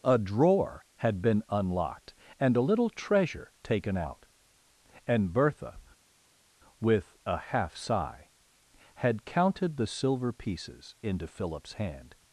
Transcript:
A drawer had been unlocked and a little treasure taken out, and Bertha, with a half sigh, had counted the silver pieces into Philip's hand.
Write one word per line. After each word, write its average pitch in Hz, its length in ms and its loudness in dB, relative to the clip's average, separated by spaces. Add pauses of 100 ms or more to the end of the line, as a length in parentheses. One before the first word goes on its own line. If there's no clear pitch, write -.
A 127 140 4
drawer 117 640 2 (140)
had 107 240 0
been 107 280 4
unlocked 90 640 -2 (240)
and 127 180 4
a 120 40 4
little 220 280 2
treasure - 600 -2 (100)
taken 101 360 -2
out, 76 280 -6 (800)
and 107 260 2
Bertha, 135 460 -2 (1000)
with 110 460 2
a 87 140 -2
half 98 360 -4
sigh, 82 540 -4 (680)
had 113 280 0
counted 175 540 0
the 110 80 0
silver 127 440 -2
pieces - 720 -10
into 92 240 -4
Philip's 80 480 -8
hand. 73 420 -8 (160)